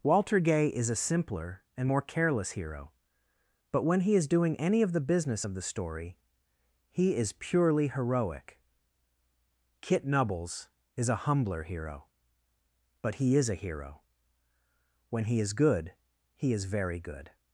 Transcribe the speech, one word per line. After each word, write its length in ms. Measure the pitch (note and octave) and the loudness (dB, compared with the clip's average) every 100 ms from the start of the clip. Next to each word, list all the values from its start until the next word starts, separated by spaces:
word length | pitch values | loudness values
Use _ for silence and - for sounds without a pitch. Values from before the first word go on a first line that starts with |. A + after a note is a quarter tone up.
Walter 360 | C#3 F#3 G3+ G#3 | 4 4 4 2
Gay 280 | E3 D#3 D3+ | 4 4 2
is 220 | - A#2 | 2 -2
a 60 | |
simpler 680 | A2+ - E3+ - F2+ E2+ F#2 _ - | 0 0 0 0 -4 -6 -12 _ -4
and 100 | |
more 160 | B2+ C3+ | 0 0
careless 520 | - D#3+ E3 B2+ F2+ | 0 0 0 0 -2
hero, 400 | G#2 D#2+ D2 C#2+ _ _ _ _ _ _ _ _ | -6 -8 -10 -14 _ _ _ _ _ _ _ _
but 100 | C#3 | -2
when 180 | C#3+ F#3 | 2 2
he 120 | F#3 | 4
is 140 | G3+ C#3+ | 2 4
doing 260 | E3+ E3+ | 2 2
any 260 | - D#3+ A3 | 0 0 2
of 120 | G#3 | 2
the 80 | E3+ | 0
business 440 | C3+ F3 D3+ G#2+ | 2 0 0 -2
of 120 | G#2 | -4
the 80 | F#2+ | -6
story 560 | - - E2+ D#2+ E2+ - _ _ _ _ _ _ _ | -6 -6 -6 -6 -8 -14 _ _ _ _ _ _ _
he 240 | - F#3 | 0 0
is 180 | A#2 A2 | 2 -2
purely 560 | - - F3 E3+ D3+ D3 | -6 0 2 4 4 2
heroic. 720 | C3 A#2+ B2+ G2+ C#2 - - _ _ _ _ _ _ _ _ _ _ _ _ | 0 0 0 0 -4 -14 -20 _ _ _ _ _ _ _ _ _ _ _ _
Kit 240 | - F3+ | -2 0
Nubbles 640 | C#3 C#3+ A#2 F2 E2+ - - _ _ - | 2 0 0 -2 -6 -10 -14 _ _ -4
is 120 | A#2+ | -2
a 160 | A2 | 0
humbler 380 | D3+ C#3+ G#2+ E2 | 0 0 0 -2
hero, 460 | D#2+ E2+ D#2 D2 - _ _ _ _ _ _ _ _ _ | -6 -8 -8 -12 -16 _ _ _ _ _ _ _ _ _
but 140 | A2+ | -6
he 220 | - C3 C#3 | 0 2 4
is 120 | A#2+ | 2
a 60 | |
hero; 480 | F#2 G2 D2+ C#2+ D2 _ _ _ _ _ _ _ _ _ _ _ | -2 -6 -8 -10 -16 _ _ _ _ _ _ _ _ _ _ _
when 160 | A#2 | -2
he 160 | A2 A#2 | 0 0
is 140 | G#2 | 0
good 400 | G#2 D3+ F#2+ E2 _ _ _ _ | 2 4 4 -2 _ _ _ _
he 160 | _ C3+ | _ -2
is 140 | G#2+ | -2
very 340 | F#2+ G#2 F#2 F2 | -2 -2 -2 -4
good. 320 | E2+ C#2 - _ _ | -10 -14 -16 _ _